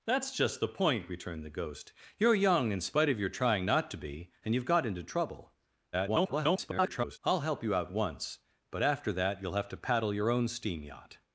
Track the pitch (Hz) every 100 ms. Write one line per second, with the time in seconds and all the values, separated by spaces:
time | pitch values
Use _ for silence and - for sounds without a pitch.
0 | - 254 240 - 127 - 113 - 185 120
1 | 82 87 - 80 76 80 82 73 - -
2 | - _ 233 214 196 170 117 98 - 151
3 | 151 113 95 - 127 101 92 143 156 92
4 | 76 73 90 _ 107 120 123 170 131 90
5 | 85 170 139 73 - _ _ _ _ 90
6 | 98 117 185 151 147 185 - 92 - -
7 | 117 - 147 175 147 147 113 95 87 98
8 | 95 76 - - _ _ _ 92 131 139
9 | - 92 92 95 95 98 - - - 120
10 | 107 104 110 123 120 - 110 82 73 64
11 | - - _